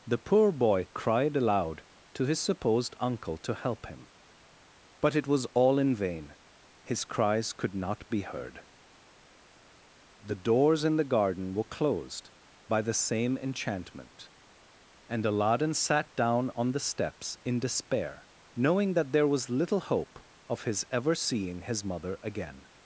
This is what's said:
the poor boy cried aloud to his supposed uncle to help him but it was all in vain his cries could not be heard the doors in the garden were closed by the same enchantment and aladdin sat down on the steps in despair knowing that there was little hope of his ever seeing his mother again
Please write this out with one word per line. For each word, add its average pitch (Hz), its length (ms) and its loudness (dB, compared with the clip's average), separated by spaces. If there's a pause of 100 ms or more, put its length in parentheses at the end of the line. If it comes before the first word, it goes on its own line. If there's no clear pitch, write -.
the 117 120 0
poor 208 340 4
boy 110 440 2
cried 135 420 2
aloud 98 460 0 (320)
to 131 100 0
his 156 140 -2
supposed 120 600 0
uncle 113 380 -4
to - 160 -6
help - 320 -4
him 65 240 -14 (920)
but 147 160 2
it 147 120 0
was 139 260 2
all 131 240 6
in 139 180 2
vain 85 420 -6 (440)
his - 240 -6
cries 110 480 0
could 101 220 -4
not 95 340 -6
be 104 120 -2
heard - 420 -10 (1600)
the 101 160 -6
doors 135 480 4
in 156 120 2
the 156 80 2
garden 98 500 0
were 104 160 -2
closed 95 640 -4 (360)
by 110 140 2
the 107 140 -2
same 120 420 0
enchantment 98 960 -8 (760)
and 113 160 -2
aladdin 113 520 2
sat - 400 0
down 120 400 2
on 120 160 0
the 135 80 -2
steps - 680 -6
in 123 140 0
despair 110 680 -4 (280)
knowing 180 400 2
that 147 160 0
there 147 160 4
was 143 240 0
little 170 300 0
hope - 440 -4 (240)
of 120 140 -4
his 107 260 -2
ever 131 240 0
seeing 95 480 -4
his 107 220 -6
mother 90 400 -4
again 82 440 -10 (180)